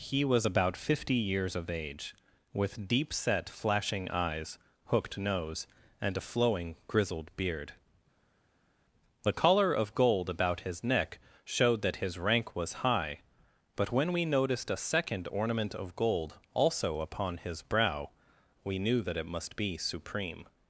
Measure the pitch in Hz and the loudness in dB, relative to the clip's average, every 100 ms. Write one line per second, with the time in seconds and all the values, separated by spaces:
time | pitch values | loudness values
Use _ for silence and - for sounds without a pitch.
0 | - 139 143 123 107 92 92 - - 151 | -2 0 4 4 4 4 2 0 0 0
1 | - 127 101 95 92 90 82 - 76 71 | 2 0 2 0 0 -2 -4 -4 -6 -10
2 | - - _ _ _ 104 101 - 95 120 | -12 -14 _ _ _ 0 0 -2 0 2
3 | 151 - - 98 - - 110 104 - 101 | 2 -2 0 0 -2 -2 2 2 0 -4
4 | 92 90 85 78 80 - _ _ - 117 | -2 0 0 -2 -6 -12 _ _ 0 0
5 | - - 101 95 78 80 - _ - _ | 0 -4 -2 -2 -2 -8 -10 _ -20 _
6 | 104 92 - 117 120 98 82 80 - 107 | -2 -2 -4 2 2 2 -4 -10 0 2
7 | 98 82 78 - 92 80 73 - _ _ | 2 -4 -6 -4 -2 -2 -8 -16 _ _
8 | _ _ _ _ _ _ _ _ _ _ | _ _ _ _ _ _ _ _ _ _
9 | _ _ 104 - 165 196 190 123 104 - | _ _ 0 4 6 6 4 2 0 4
10 | 127 101 87 82 92 87 95 85 117 123 | 4 4 0 0 0 0 -4 -4 0 0
11 | 82 - - - - - 120 113 104 - | 0 -8 -20 -20 -8 2 4 4 0 -2
12 | 95 85 92 117 110 - 82 - 127 113 | -4 -2 2 2 0 -4 -4 -2 0 0
13 | 76 71 _ _ _ _ _ - 101 117 | -2 -8 _ _ _ _ _ -2 0 2
14 | 165 175 165 139 135 127 - 95 - 160 | 0 0 2 2 2 -2 -2 -6 0 -2
15 | - 98 85 101 110 113 107 - 92 - | -2 -6 -4 -2 0 0 -2 -4 -8 -2
16 | 117 92 78 - _ - 151 - 95 78 | 0 0 -2 -10 _ 0 0 2 -2 -2
17 | 78 - 95 85 87 82 - 107 110 73 | -6 -4 -4 -4 -8 -10 -2 2 2 0
18 | 71 _ _ _ _ _ 98 95 101 123 | -8 _ _ _ _ _ -4 -2 0 0
19 | 98 82 82 85 - - 104 85 - 85 | 0 -4 -4 -6 -8 -4 -4 -2 -6 -8
20 | - 104 92 85 82 _ | -8 -6 -6 -10 -16 _